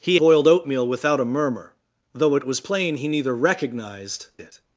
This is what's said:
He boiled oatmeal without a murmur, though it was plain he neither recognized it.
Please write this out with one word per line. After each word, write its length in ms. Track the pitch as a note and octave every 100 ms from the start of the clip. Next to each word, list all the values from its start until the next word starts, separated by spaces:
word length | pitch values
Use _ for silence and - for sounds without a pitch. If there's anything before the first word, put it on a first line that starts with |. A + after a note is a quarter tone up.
He 160 | - F3
boiled 300 | D#3+ D#3 D3
oatmeal 400 | F3+ C#3+ C3 B2
without 340 | B2+ D3+ C#3+
a 40 |
murmur, 500 | A#2+ C#3 C#3+ A2 E2 _ _ _ _
though 200 | B2 D3+ C#3+
it 80 |
was 160 | C3+ B2+
plain 380 | - G3 F3 D3
he 120 | D3
neither 260 | D3+ C3
recognized 920 | A#2+ D#3 F#3 C3+ A#2+ G#2+ G2 G2 - - -
it. 200 | D#2+ - _